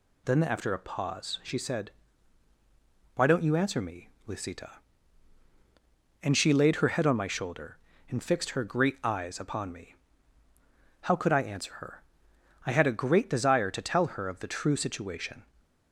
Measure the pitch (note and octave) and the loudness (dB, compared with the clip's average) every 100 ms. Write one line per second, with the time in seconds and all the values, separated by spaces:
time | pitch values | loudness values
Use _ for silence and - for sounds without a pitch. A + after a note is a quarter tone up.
0 | _ _ - C3 D#3+ A2+ A#2 F#2+ - - | _ _ 0 2 2 -2 -2 -4 -6 -6
1 | F2+ - - - - C3 - A#2+ G2+ _ | -6 -6 -10 -10 -6 -8 -4 -6 -6 _
2 | _ _ _ _ _ _ _ _ _ _ | _ _ _ _ _ _ _ _ _ _
3 | _ - C3+ E3+ D#3+ D#3 G3 - F2+ E2+ | _ 2 4 6 4 2 0 -2 -6 -10
4 | - _ - F#2 - F2 - - _ _ | -20 _ -12 -8 -8 -10 -14 -18 _ _
5 | _ _ _ - _ _ _ _ _ _ | _ _ _ -20 _ _ _ _ _ _
6 | _ _ D3 C#3 D#3+ C#3+ D3 D3+ C#3 - | _ _ 0 4 6 6 6 6 2 2
7 | D#3 A#2 G2 - F#2 E2 D2+ - _ _ | 2 2 -2 -4 -6 -8 -14 -16 _ _
8 | - A#2+ - E3+ - C#3 G#2+ A#2+ C3+ - | -6 -6 0 -2 0 -4 -4 2 0 2
9 | A#2 G2+ F2 - F#2+ A2 G2 F2 E2+ _ | -4 -2 -6 -10 -8 -6 -6 -10 -18 _
10 | _ _ _ _ _ _ _ _ _ _ | _ _ _ _ _ _ _ _ _ _
11 | - F3+ E3+ C#3+ A2 G2 - - - - | 0 2 4 2 0 -8 -10 -12 -14 -16
12 | _ _ _ _ _ _ - C3 D3 A2 | _ _ _ _ _ _ 0 2 2 2
13 | B2+ F3 - C3 C3+ C3 G2 - - - | 2 2 4 0 4 4 2 -4 0 0
14 | E3+ - F#2+ F2+ G2+ - D#3 C#3+ C3 - | 0 -2 -8 -8 -8 -2 -2 0 -2 -6
15 | G2 E2+ - - _ _ _ _ _ | -8 -8 -10 -12 _ _ _ _ _